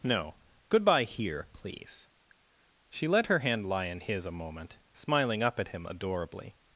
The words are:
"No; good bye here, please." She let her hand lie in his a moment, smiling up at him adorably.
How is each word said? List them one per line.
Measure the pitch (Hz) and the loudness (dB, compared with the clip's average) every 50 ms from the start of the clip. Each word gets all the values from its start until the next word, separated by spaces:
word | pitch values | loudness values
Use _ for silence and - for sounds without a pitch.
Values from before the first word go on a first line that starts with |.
| - | 2
"No; | 127 120 95 78 78 - - _ _ _ _ _ _ | 2 0 0 0 -4 -12 -18 _ _ _ _ _ _
good | - 220 208 | 2 4 6
bye | 202 175 139 120 | 6 4 4 2
here, | - - - 110 92 76 71 - - - | 0 -2 -4 -4 -2 -2 -4 -8 -10 -16
please." | - - 98 - - - - - - - _ _ _ _ _ _ _ _ _ _ _ _ _ _ _ _ _ | -12 -10 -10 -10 -10 -14 -16 -16 -18 -18 _ _ _ _ _ _ _ _ _ _ _ _ _ _ _ _ _
She | - - 156 | -6 -4 0
let | 156 185 220 233 | 4 4 4 6
her | - 196 156 | 4 2 4
hand | 123 131 117 110 101 | 4 2 2 2 0
lie | 95 95 95 92 | 0 0 0 0
in | 87 87 90 | -2 -4 -6
his | - - 107 95 87 | -4 -2 -2 -2 -2
a | 90 | -6
moment, | 85 85 82 80 78 80 85 - - - _ _ _ | -6 -6 -8 -8 -8 -10 -12 -14 -16 -20 _ _ _
smiling | - - - 151 147 135 120 110 107 117 | -10 -2 2 2 2 4 2 2 2 2
up | 120 - - | 2 2 0
at | 95 - | -4 -4
him | - 87 82 | -6 -8 -8
adorably. | 82 90 87 98 95 95 87 85 - - - - - - _ _ _ _ | -8 -8 -4 -2 -2 0 -2 -2 -4 -6 -12 -12 -12 -18 _ _ _ _